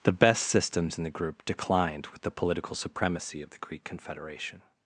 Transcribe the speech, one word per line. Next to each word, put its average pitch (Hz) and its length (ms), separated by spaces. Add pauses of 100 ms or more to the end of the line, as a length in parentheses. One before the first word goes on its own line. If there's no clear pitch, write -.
The 107 80
best 113 360
systems 85 500
in 85 60
the 80 80
group 80 340
declined 82 600
with - 140
the 85 100
political 87 440
supremacy - 680
of 71 80
the - 80
Greek - 240
confederation. 78 800 (220)